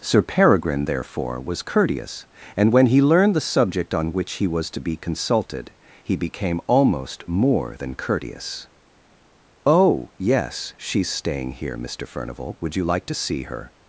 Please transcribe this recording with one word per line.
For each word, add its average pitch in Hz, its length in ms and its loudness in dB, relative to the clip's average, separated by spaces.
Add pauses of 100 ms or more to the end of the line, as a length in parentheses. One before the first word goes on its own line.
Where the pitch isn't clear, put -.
Sir 104 200 4
Peregrine 82 600 2
therefore 64 540 -4
was 78 220 -6
courteous, - 640 -2 (300)
and 107 160 4
when 127 140 8
he 131 160 6
learned 175 340 4
the 151 60 2
subject 92 520 0
on 80 200 -2
which 90 200 -2
he 98 140 0
was 82 240 -2
to 85 80 -8
be 80 160 -4
consulted 80 800 -4 (300)
he 101 120 0
became 85 520 -2
almost 117 600 0
more 87 520 0
than 65 160 -8
courteous. - 720 -6 (1000)
"Oh! 147 540 4
yes; 95 580 -2
she's - 320 -2
staying 67 440 -4
here, 65 240 -8
Mister - 300 -10
Furnival. 64 540 -10
Would 80 140 -4
you 92 100 0
like 87 220 -2
to 156 80 -8
see 69 280 -4
her?" 58 300 -10 (160)